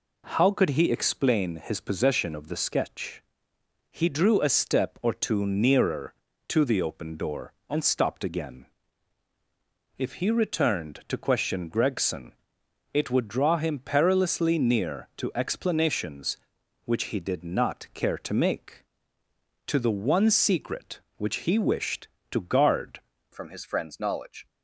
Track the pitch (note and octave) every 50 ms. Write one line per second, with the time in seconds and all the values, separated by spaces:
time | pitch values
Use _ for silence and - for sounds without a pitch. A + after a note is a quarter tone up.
0 | _ _ _ _ - - - - E3+ G3 G3+ - F#3+ D#3 C3+ C3 E3+ C#3+ A#2+ -
1 | - - - _ C#3+ B2+ A#2 G#2 F#2 F2 E2 E2 - - A2 - _ - G2+ F2+
2 | A#2 C3+ C3 - - F2 D#2 D2+ D2+ D2+ F2 - - - - C#3 - - _ -
3 | - - - - _ _ _ _ _ _ _ _ _ _ _ _ _ _ _ -
4 | E3 E3+ C3+ C#3+ E3+ G#3+ A3+ D#3+ - C#3+ - - - - - A#2+ F#2+ - _ -
5 | - A#2+ A2 _ - - A2 G2+ G2+ G2+ G2 G2 A2+ C3 C#3 C3 G#2+ F2 D#2 D2
6 | C#2 - _ _ _ _ _ _ _ - - D#3 D3+ A#2+ A2 F#2+ E2+ D#2+ - _
7 | E2 D#2+ D#2+ D#2+ F#2 D#2 D2+ C#2 B1+ - _ _ _ - C#3+ D#3+ D3 - - -
8 | A#2+ - - _ - F2+ E2 F2 D2+ C2+ B1+ B1+ C2 _ _ _ _ _ _ _
9 | _ _ _ _ _ _ _ _ _ _ _ _ _ _ _ _ _ _ _ -
10 | C#3 B2+ - - F3 G#3 A3+ A#3 A3 G#3+ - - D3+ B2 G#2 F2 D#2+ D#2 D2+ -
11 | - - - B2 - - B2+ A#2 - - G2 F2+ F2 E2 - A2 A#2+ C#3 C3 -
12 | - - F#2 C#2+ B1 A1+ _ _ _ _ _ _ _ _ _ _ _ _ - D3
13 | D3 - B2 B2+ A#2 G#2 - B2+ C#3 D#3 F3 D3 D#3 D#3+ D3+ C3 _ - - C#3+
14 | D#3+ F3+ F#3+ F#3+ F#3 F3 - - E3+ E3 E3+ D#3+ C3 A#2 B2 A2+ F#2 D#2+ C#2+ C2
15 | - _ _ - - - - A#2+ B2+ - - - - F3+ E3 D#3 D#3+ D#3 - -
16 | - D#2+ C#2+ C#2 D2 - - _ _ _ _ _ _ _ _ _ _ - A#2+ A2+
17 | - - - G2+ E2 G2 F#2 E2 E2+ E2+ F2+ A2 B2+ G2+ - _ - - _ -
18 | - G#2 E2+ - - - G#2+ A2+ D#3 F#3+ - - _ - - - _ _ _ _
19 | _ _ _ _ _ _ _ _ _ _ _ _ _ - - C3 A#2 A#2+ G#2 G2
20 | G2+ B2+ D#3+ F#3 G#3 A3 G#3 - - A3 F#3+ D#3 - - - - - _ - -
21 | _ _ _ _ G#2 G#2 - - - D#3+ G3 A3+ G3+ C#3 F2+ C#2+ - - - -
22 | - _ _ _ _ _ - A2+ F2+ F2 - C3 D3 C3+ F2+ C#2 B1 - - -
23 | _ _ _ _ _ _ _ - F#2 D#2 F2 F#2 - - - F#2 E2 D#2 - _
24 | G#2 G#2 F#2 D2+ B1+ - - - - _ _ _